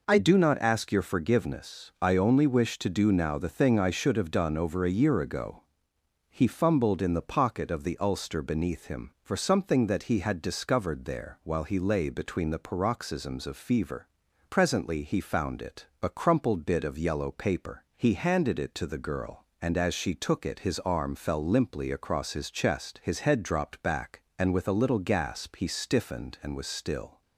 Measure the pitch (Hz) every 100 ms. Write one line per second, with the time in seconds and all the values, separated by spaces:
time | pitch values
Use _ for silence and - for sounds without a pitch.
0 | - 208 98 190 160 139 113 113 - 101
1 | - 92 80 117 80 67 - - - _
2 | 92 92 104 131 151 123 113 - 107 87
3 | 107 92 80 73 85 - 139 110 92 87
4 | 151 110 82 98 80 78 85 87 90 95
5 | 156 110 65 67 53 - _ _ _ _
6 | _ _ _ - 117 - 165 156 113 92
7 | 95 85 - - 127 - 73 82 73 -
8 | 101 92 - 80 69 78 87 82 - 67
9 | 58 _ - 98 - 196 185 139 104 92
10 | - 110 104 92 90 - - 127 90 69
11 | 64 62 - - 76 80 76 98 92 104
12 | 73 60 80 - 80 80 - 90 101 117
13 | - 76 71 65 71 - - 123 82 64
14 | - _ _ _ _ - 180 117 - 78
15 | 73 101 - 87 69 62 58 - - _
16 | - - - 165 123 95 76 82 73 71
17 | 82 76 69 - 107 87 - - _ _
18 | 120 95 175 185 139 73 69 - 80 73
19 | 76 69 57 - _ _ 85 85 87 -
20 | 98 85 - 160 78 - 98 85 92 87
21 | 69 71 - 78 78 120 120 - 67 69
22 | - 78 69 78 71 - 113 71 - -
23 | - 85 147 139 92 80 71 - 90 73
24 | 62 - _ - 92 90 98 98 127 117
25 | 90 98 67 - - - 90 - - 123
26 | - 58 62 - 73 69 - - - 69
27 | - _ _